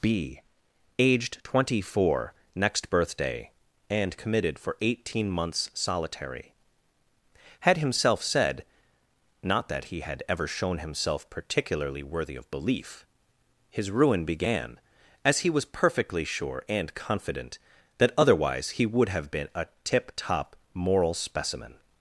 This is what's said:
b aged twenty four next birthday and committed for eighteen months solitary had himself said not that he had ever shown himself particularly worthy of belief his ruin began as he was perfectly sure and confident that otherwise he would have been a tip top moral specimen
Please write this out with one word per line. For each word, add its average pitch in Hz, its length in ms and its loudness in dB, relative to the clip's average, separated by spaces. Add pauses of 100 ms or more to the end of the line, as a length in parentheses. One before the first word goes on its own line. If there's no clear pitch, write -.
b 85 400 0 (560)
aged 127 460 2
twenty 131 360 2
four 82 540 2 (220)
next - 340 0
birthday 67 600 0 (360)
and 101 300 0
committed 98 400 0
for - 240 -6
eighteen 110 480 -2
months 85 460 -2
solitary 80 800 -4 (1040)
had 180 180 4
himself 131 460 2
said 76 420 0 (760)
not 98 260 0
that 69 160 -4
he 85 140 -8
had 71 280 -8
ever 82 200 -2
shown 90 320 -2
himself 78 500 -4
particularly 73 720 -4
worthy 73 340 -6
of 62 140 -14
belief 90 560 -4 (640)
his 98 220 -6
ruin 110 340 4
began 80 540 -2 (440)
as 143 180 4
he 180 100 2
was 147 140 0
perfectly 110 580 0
sure 65 440 -4
and 98 280 -2
confident - 640 -4 (400)
that 120 180 6
otherwise 78 540 4
he 117 160 0
would 113 220 2
have 80 240 -4
been 73 220 -4
a 85 140 -4 (160)
tip - 320 0
top - 400 -4 (200)
moral 90 400 2
specimen - 640 -8 (220)